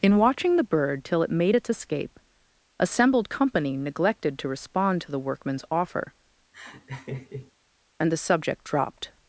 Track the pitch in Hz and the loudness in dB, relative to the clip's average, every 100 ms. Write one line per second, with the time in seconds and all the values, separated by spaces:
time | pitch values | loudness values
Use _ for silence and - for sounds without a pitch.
0 | 196 208 226 285 359 349 247 156 143 139 | 6 6 4 4 2 2 2 2 0 -2
1 | - 170 165 165 175 240 - 226 - 147 | 0 0 2 2 2 2 0 -6 -4 -6
2 | - - _ _ _ _ _ _ 185 - | -6 -14 _ _ _ _ _ _ -2 4
3 | 254 262 202 - 269 185 143 135 143 143 | 4 4 0 0 0 0 -2 -4 -6 0
4 | 185 226 156 139 135 135 - 185 196 180 | 0 0 -4 -4 -6 -6 -4 -2 0 0
5 | - 139 135 135 143 135 - 160 180 - | -4 -6 -4 -6 -4 -6 -2 -2 -2 -6
6 | - _ _ _ _ - - - - 131 | -8 _ _ _ _ -20 -20 -20 -16 -14
7 | - 131 - 135 - _ _ _ _ _ | -10 -12 -12 -16 -16 _ _ _ _ _
8 | 160 160 - 170 147 139 - 147 123 _ | -2 -2 0 0 0 -8 -4 -2 -2 _
9 | - _ | -20 _